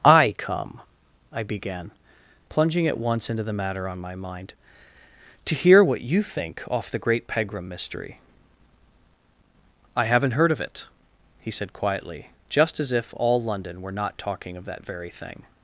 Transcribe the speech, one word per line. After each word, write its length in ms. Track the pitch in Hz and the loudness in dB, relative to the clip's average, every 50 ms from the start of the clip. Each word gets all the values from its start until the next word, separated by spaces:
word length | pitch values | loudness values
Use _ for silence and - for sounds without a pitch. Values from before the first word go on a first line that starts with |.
| - | 10
'I 320 | 139 160 160 139 110 98 | 10 10 10 8 4 0
come,' 420 | - - - 92 98 52 - - - - _ _ _ _ _ _ _ _ _ | -4 -6 -6 -4 -4 -6 -8 -12 -18 -20 _ _ _ _ _ _ _ _ _
I 120 | - 123 113 | -8 -8 -6
began, 480 | 101 107 98 - 101 92 90 87 98 - _ _ _ - _ _ _ _ _ _ _ | -4 -6 -6 -4 -6 -8 -6 -10 -12 -16 _ _ _ -20 _ _ _ _ _ _ _
plunging 380 | - 147 156 165 156 175 165 | 2 2 2 4 2 2 0
at 100 | 156 - | 0 0
once 320 | - 117 117 117 113 - - | 0 0 0 0 0 -2 -2
into 140 | 113 110 107 | -2 -4 -2
the 100 | 110 104 | -4 -4
matter 340 | 101 98 95 95 95 92 | -4 -4 -4 -4 -4 -6
on 120 | 95 92 90 | -6 -6 -8
my 160 | 90 90 92 | -10 -10 -10
mind, 380 | 92 95 92 90 90 95 92 - _ _ _ - - - - _ - - _ - - - - - _ _ | -10 -10 -10 -10 -10 -12 -14 -16 _ _ _ -20 -20 -20 -20 _ -20 -20 _ -20 -20 -20 -20 -20 _ _
'to 100 | - 156 | -2 -2
hear 280 | - - 175 185 202 202 | 4 8 10 10 10 10
what 180 | 147 127 - | 6 2 -2
you 220 | - 120 156 202 202 | -2 0 0 0 0
think 400 | - - - 87 80 82 - - - | -2 -6 -6 -6 -6 -8 -12 -6 -2
off 200 | 123 117 - - | -2 -2 -2 -4
the 100 | - 110 | -6 -2
great 280 | - 117 117 117 - | 0 0 0 0 -2
Pegram 420 | - - 117 110 101 107 95 90 90 | -4 -4 -4 -4 -2 -6 -8 -8 -8
mystery.' 520 | 90 90 - - - - 50 - - - _ _ _ _ _ _ _ _ _ _ _ _ _ _ _ _ _ _ _ _ _ _ _ _ _ _ _ _ _ _ _ _ _ _ _ | -8 -8 -8 -8 -8 -10 -10 -12 -14 -20 _ _ _ _ _ _ _ _ _ _ _ _ _ _ _ _ _ _ _ _ _ _ _ _ _ _ _ _ _ _ _ _ _ _ _
'I 100 | 123 117 | -2 0
haven't 260 | 113 120 123 131 131 | 2 4 4 4 2
heard 200 | 113 131 165 165 | 2 2 2 2
of 80 | 156 110 | 2 -2
it,' 260 | 80 - _ - - - _ _ _ _ _ _ _ _ _ _ | -4 -10 _ -14 -14 -14 _ _ _ _ _ _ _ _ _ _
he 100 | - 113 | -8 -6
said 240 | - - 104 95 _ | -4 -4 -4 -6 _
quietly, 560 | - - 101 98 95 - - 85 73 - - _ _ _ _ | -2 0 0 0 -2 -4 -8 -12 -12 -12 -18 _ _ _ _
just 320 | - 143 156 165 - - | 2 2 2 2 2 -4
as 120 | 147 127 | -2 0
if 220 | 123 120 117 - - | 0 0 -2 -4 -6
all 260 | - 120 120 120 123 | -2 2 2 2 2
London 400 | 117 113 104 98 90 90 87 92 | 0 -2 -4 -4 -6 -10 -10 -10
were 100 | 92 95 | -8 -6
not 260 | 95 101 104 95 - - | -4 -4 -4 -4 -4 -6
talking 380 | - 104 98 - - 92 87 | -6 -6 -6 -6 -8 -12 -10
of 100 | 90 95 | -10 -10
that 200 | 101 92 - 85 | -10 -12 -10 -10
very 240 | - 95 87 87 87 | -10 -10 -8 -10 -10
thing. 340 | - - - 85 - - - _ _ _ | -12 -12 -14 -12 -12 -14 -18 _ _ _